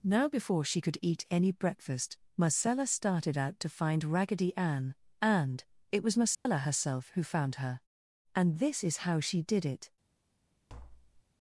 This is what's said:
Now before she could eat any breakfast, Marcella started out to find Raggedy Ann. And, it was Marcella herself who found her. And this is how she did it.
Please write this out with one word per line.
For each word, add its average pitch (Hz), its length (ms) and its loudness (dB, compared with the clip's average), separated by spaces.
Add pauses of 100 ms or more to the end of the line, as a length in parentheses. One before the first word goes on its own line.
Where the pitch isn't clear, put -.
Now 214 240 4
before 208 380 0
she - 160 -2
could 156 220 -2
eat 170 280 -2
any 180 220 2
breakfast, - 640 -4 (200)
Marcella 233 500 2
started 170 500 0
out 139 220 -4
to 160 100 -4
find 156 360 0
Raggedy 180 500 0
Ann. 139 400 -2 (260)
And, 160 440 2 (260)
it 202 140 0
was 220 120 2
Marcella 226 420 2
herself 135 560 -2
who 170 100 0
found 139 320 -2
her. 127 240 -6 (520)
And 175 260 2
this 277 260 0
is 160 180 -2
how 170 160 0
she 160 240 -2
did 190 220 0
it. - 260 -6 (1600)